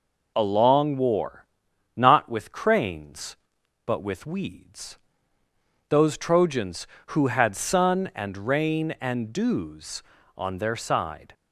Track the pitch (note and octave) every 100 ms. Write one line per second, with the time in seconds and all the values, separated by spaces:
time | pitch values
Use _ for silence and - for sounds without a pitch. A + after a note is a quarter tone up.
0 | _ _ _ A#2 G#2 G2+ B2 C#3 D3+ C3+
1 | B2+ G2+ D2 - _ _ _ _ _ -
2 | B2+ D3 - A2+ - - A3 A3 A2 D#2+
3 | D2 C#2+ - - _ _ _ _ - F#2+
4 | G2+ F#2+ D3 F#3+ C#3 - - - - -
5 | _ _ _ _ _ _ _ _ _ D3
6 | D#3 - - E3+ F3+ B2 F#2+ E2+ - -
7 | - D#3+ C3+ A#2 A2+ G2 - F#3 F3+ F#3
8 | F#3+ - G2+ G2 G#2 C#3+ D#3 D#3 D#3+ -
9 | B2+ B2 A2 C3 B3 D#3 D#2+ D#2 - -
10 | _ _ _ - F#2 F#2 G#2+ A2+ - C3
11 | E2+ D2 - - _